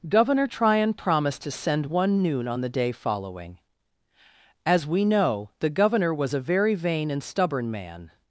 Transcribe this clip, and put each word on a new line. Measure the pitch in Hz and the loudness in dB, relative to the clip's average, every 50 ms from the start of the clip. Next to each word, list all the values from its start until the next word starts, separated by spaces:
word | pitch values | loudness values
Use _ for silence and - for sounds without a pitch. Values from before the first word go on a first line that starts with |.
| - 156 | -4 2
Governor | 190 214 233 233 285 269 277 | 2 4 4 4 2 2 0
Tryon | 262 - - 233 214 214 214 214 220 214 | -2 -2 0 2 4 4 4 2 0 -2
promised | - - 190 165 151 147 143 139 - - | -2 0 2 2 2 2 0 -2 -4 -10
to | 147 | -10
send | - - - 170 147 151 147 | -10 -4 -2 -2 0 0 -2
one | 139 160 180 185 202 202 196 190 | -2 0 0 2 2 2 2 2
noon | 170 147 127 120 | 2 0 0 -2
on | 123 120 123 | -2 -2 -2
the | 127 123 | -4 -2
day | 123 135 123 123 | -2 0 -2 -2
following. | 123 - - 120 107 101 98 95 90 90 87 87 87 - _ _ _ _ _ _ _ _ _ _ _ _ - - _ _ _ _ _ _ _ | -4 -4 -2 -2 -2 -2 -4 -8 -10 -10 -12 -14 -16 -18 _ _ _ _ _ _ _ _ _ _ _ _ -20 -20 _ _ _ _ _ _ _
As | 156 180 180 143 | 2 2 2 2
we | 147 165 190 208 | 0 0 2 2
know, | 208 214 208 185 135 110 101 107 - _ _ | 4 4 4 4 2 0 -2 -6 -10 _ _
the | - 156 | -2 -2
governor | 147 185 202 214 220 220 180 165 | 2 2 2 2 2 2 0 0
was | 160 147 143 131 143 | 0 0 -2 -2 -2
a | 139 | -2
very | 127 131 175 190 208 220 214 | -2 0 0 2 2 2 0
vain | 175 165 175 165 156 151 156 | 0 -2 -2 -2 0 -2 -2
and | 143 143 | -2 -4
stubborn | - - - - 185 165 139 131 120 117 | -6 -4 -2 0 0 0 0 -2 -2 -4
man. | 110 104 92 85 85 87 87 85 _ _ _ _ | -4 -6 -8 -10 -12 -14 -16 -18 _ _ _ _